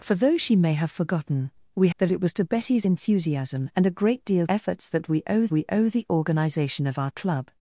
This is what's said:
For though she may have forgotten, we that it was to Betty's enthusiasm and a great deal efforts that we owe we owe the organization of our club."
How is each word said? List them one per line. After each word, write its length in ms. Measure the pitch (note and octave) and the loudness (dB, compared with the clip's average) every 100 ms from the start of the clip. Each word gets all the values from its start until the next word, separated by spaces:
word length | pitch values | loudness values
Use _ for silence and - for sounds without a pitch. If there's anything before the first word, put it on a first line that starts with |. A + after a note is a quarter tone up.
For 140 | - | -2
though 200 | F#3+ C4 | 2 2
she 200 | E4 - | 2 2
may 180 | G#3 E3+ | 4 4
have 160 | D3+ D#3+ | 0 -2
forgotten, 600 | - E3+ E3+ - C#3 C3 - - | -4 -2 -2 -2 -4 -4 -10 -12
we 140 | - F#3 - | 0 0 2
that 120 | F3+ | 0
it 80 | F3+ | 0
was 140 | F3 | 0
to 120 | - | -2
Betty's 420 | F3+ A3+ - A#3+ | -2 -2 0 0
enthusiasm 840 | G3 F3 - G3+ D#3+ C#3+ C3 C3 C3+ | 2 0 2 0 0 -2 -4 -4 -4
and 100 | - | 0
a 60 | F#3 | 0
great 340 | F3+ G#3 B3+ | 2 0 0
deal 220 | - F#3 E3+ | 0 0 2
efforts 400 | G#3 - F#3 - | 0 -2 -4 -2
that 180 | E3 D#3+ | -4 0
we 160 | D#3 - | -2 0
owe 180 | G#3+ A3+ | 0 2
we 160 | D#3 - | 0 0
owe 180 | G3+ A3 | 0 0
the 160 | A#3+ - | 0 0
organization 760 | E3 D#3+ D#3 D#3 D#3 C#3+ - | 0 2 0 0 0 -2 0
of 140 | C#3 C3+ | -2 -2
our 120 | C#3 | -6
club." 380 | - F#3+ C#3+ - _ _ | -4 -4 -2 -6 _ _